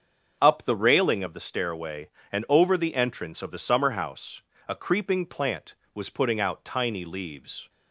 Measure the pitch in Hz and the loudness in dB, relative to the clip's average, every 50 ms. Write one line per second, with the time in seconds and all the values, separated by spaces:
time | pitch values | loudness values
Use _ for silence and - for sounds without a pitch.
0 | _ _ _ _ _ _ _ _ 143 151 151 - - - 120 98 107 117 139 175 | _ _ _ _ _ _ _ _ 6 6 6 4 -2 -2 0 4 4 6 6 6
1 | 190 156 117 98 95 85 82 85 - - - 104 90 87 82 80 82 80 76 76 | 4 2 0 0 -2 -6 -8 -10 -12 -6 -4 -2 -2 -2 -4 -6 -6 -8 -8 -8
2 | 76 - _ _ - _ - 104 107 - 143 156 180 180 190 170 165 165 - 127 | -12 -14 _ _ -14 _ -6 -6 0 4 6 6 6 6 2 0 0 -2 0 0
3 | 123 123 - - 90 80 80 - 82 78 82 85 - - 123 127 143 139 117 98 | 0 0 -2 -8 -10 -10 -8 -10 -10 -8 -8 -10 0 2 2 2 2 0 0 -2
4 | 82 71 67 - - - - - _ _ _ _ _ - 107 - - - 180 208 | -4 -6 -8 -12 -14 -14 -16 -18 _ _ _ _ _ -10 -10 -8 0 0 0 0
5 | 185 - 190 185 175 _ - - 143 131 95 76 _ - - _ _ _ _ 104 | 2 0 -2 -2 -2 _ -4 -4 -2 -2 -2 -4 _ -18 -20 _ _ _ _ -8
6 | 98 - _ - 135 120 113 107 104 92 85 - _ - - 127 123 120 107 92 | -8 -8 _ -2 0 0 2 0 0 -2 -2 -4 _ -6 -4 -2 -2 -2 -2 -4
7 | 87 82 87 98 92 82 73 69 71 - - - - _ _ _ _ _ | -6 -6 -6 -8 -6 -8 -10 -12 -14 -14 -14 -14 -16 _ _ _ _ _